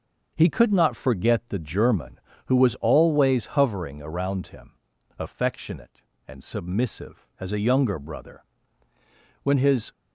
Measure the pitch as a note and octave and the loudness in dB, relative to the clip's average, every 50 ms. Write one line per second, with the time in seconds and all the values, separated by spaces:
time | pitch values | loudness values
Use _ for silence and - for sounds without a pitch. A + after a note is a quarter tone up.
0 | _ _ _ _ _ _ _ - D#3+ F3 - - A#3 G#3+ G3+ F#3 E3 C3+ A#2 - | _ _ _ _ _ _ _ 2 2 2 4 2 2 4 4 2 2 0 0 -2
1 | - C3 A#2 F2+ F#2 A#2 A#2 A2 _ _ - F#2 D#2 D2 D#2 G2 A2+ B2+ A#2 E2 | 0 0 0 2 2 2 2 2 _ _ -6 -6 -6 -2 0 2 2 2 2 0
2 | C2 - - - _ _ - _ _ - B2+ B2+ B2+ B2 - - - A2+ B2+ D3+ | -2 -8 -16 -20 _ _ -20 _ _ 0 4 4 4 4 2 0 0 2 4 4
3 | E3 E3 D3+ D3 C#3 C3+ C3 A#2+ - - - D3 C#3 B2 G#2 F#2+ E2+ C#2+ C#2+ D2 | 4 4 4 2 2 2 2 0 -2 -2 0 2 2 2 0 -4 -6 -6 -8 -10
4 | D2 D#2 D#2+ F2 F#2 F#2+ G2 F#2+ - - D2 C2 - - _ _ _ _ _ _ | -8 -6 -4 -4 -2 -2 -2 -4 -6 -6 -14 -18 -18 -20 _ _ _ _ _ _
5 | _ _ _ - E2 - _ _ B2 B2+ - - - - F#2+ C#2 A#1 _ _ _ | _ _ _ -10 -10 -10 _ _ -4 -4 -4 -6 -12 -10 -10 -10 -12 _ _ _
6 | _ _ _ _ _ - C2+ C2+ - - - G#2+ F2 F2+ F#2 G#2 C3 A#2+ - - | _ _ _ _ _ -16 -16 -14 -12 -8 -8 -6 -4 -2 -2 -2 -2 -2 -4 -12
7 | E2+ - - _ _ _ _ _ G2 F#2 G#2 G#2 G#2 A#2 B2+ C#3 C#3 G#2+ F#2 D2 | -14 -14 -14 _ _ _ _ _ -6 -4 -4 0 0 2 2 2 2 0 -2 -6
8 | C#2+ D#2 D2+ C2 C2 - - - _ _ _ _ _ _ _ _ _ _ _ _ | -8 -10 -10 -10 -12 -16 -20 -20 _ _ _ _ _ _ _ _ _ _ _ _
9 | _ _ _ _ _ _ _ _ _ C#3 C#3+ C3 C3 C#3 C#3 A#2+ - - _ _ | _ _ _ _ _ _ _ _ _ 0 2 4 4 2 2 2 -2 -8 _ _
10 | _ _ | _ _